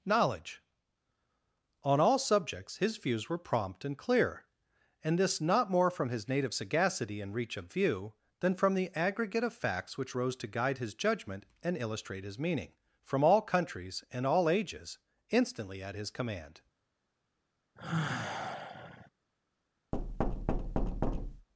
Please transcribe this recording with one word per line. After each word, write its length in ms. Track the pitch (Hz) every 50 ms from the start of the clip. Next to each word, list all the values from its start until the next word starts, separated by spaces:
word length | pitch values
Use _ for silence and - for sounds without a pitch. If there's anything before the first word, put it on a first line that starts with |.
| _
Knowledge. 600 | 185 208 233 202 139 104 87 - - - - _ _ _ _ _ _ _ _ _ _ _ _ _ _ _ _ _ _ _ _ _ _ _ _ -
On 160 | 139 139 143
all 180 | 160 208 262
subjects, 600 | - - - 214 208 135 - - 92 101 - -
his 200 | - 185 220 220
views 320 | - - 139 117 110 107 -
were 80 | 170
prompt 480 | 175 - - - 117 101 92 95 _ -
and 100 | 143 143
clear, 520 | - - - 247 240 160 90 80 - _ _ _ _ _ _ _ _ _ _ _ _ -
and 160 | 160 165 175
this 200 | 190 180 - -
not 300 | 151 160 190 240 254 190
more 220 | 185 180 180 180
from 180 | 180 - 151 120
his 180 | 123 117 101
native 280 | - 131 139 139 123 -
sagacity 680 | - 113 95 - 156 190 185 - - 123 104 104 104
and 160 | 101 98 101
reach 220 | 120 120 - -
of 140 | 101 85 87
view, 420 | - 180 196 170 113 92 98 110 _ _ _ _ _ _
than 160 | - 185 185
from 200 | 190 196 196 190
the 160 | 185 185 175 -
aggregate 480 | 156 170 202 202 233 233 190 190 226 240
of 100 | 226 -
facts 440 | - - 117 92 90 - - -
which 180 | - 127 - -
rose 220 | 127 123 131 127
to 100 | - -
guide 320 | 107 98 117 120 135 139 113
his 160 | 123 107 -
judgment 520 | - - 208 226 180 - - 95 98 - _ _ _ -
and 120 | 170 180
illustrate 460 | - 120 110 110 110 - - 98 95
his 160 | 95 101 95 113
meaning, 360 | 147 175 170 120 82 - _ _ _ _ _ _
from 220 | _ - - 135 147
all 180 | 160 190 220
countries 640 | 208 - - 180 170 - - 92 90 92 - - - _
and 120 | - 127 127
all 240 | 135 151 185 175 156
ages, 520 | 170 214 208 - - - - - - _ _ _ _ _ _ _
instantly 520 | - 240 247 240 - - 107 92 98 95
at 140 | 95 98 98
his 160 | 101 107 -
command. 500 | _ - 127 117 104 87 76 73 78 - _ _ _ _ _ _ _ _ _ _ _ _ _ _ _ _ _ _ _ _ _ _ _ - - - 165 160 151 139 127 120 113 - - - - - - - - - - - - - - - - - _ _ _ _ _ _ _ _ _ _ _ _ _ _ _ _ - - - - - - - - - - - - - - - - - - - - - - - - - - - - - - _ _ _